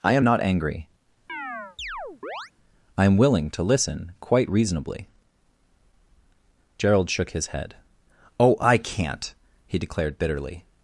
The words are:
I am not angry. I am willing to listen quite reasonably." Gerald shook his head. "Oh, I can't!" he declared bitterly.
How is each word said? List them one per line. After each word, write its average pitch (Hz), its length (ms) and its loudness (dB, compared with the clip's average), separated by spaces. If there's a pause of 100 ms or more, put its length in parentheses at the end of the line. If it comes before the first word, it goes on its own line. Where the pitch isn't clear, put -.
I 98 100 4
am 131 120 4
not 120 180 4
angry. 80 480 -2 (2000)
I 98 80 4
am 98 120 6
willing 104 340 4
to - 120 -4
listen 90 560 -2
quite 127 300 0
reasonably." 95 580 -2 (1700)
Gerald 101 320 4
shook - 220 -2
his 78 160 -4
head. - 280 -8 (640)
"Oh, 123 200 6
I 120 180 6
can't!" - 560 -4 (340)
he 90 100 -4
declared 78 400 -4
bitterly. 78 480 -4 (180)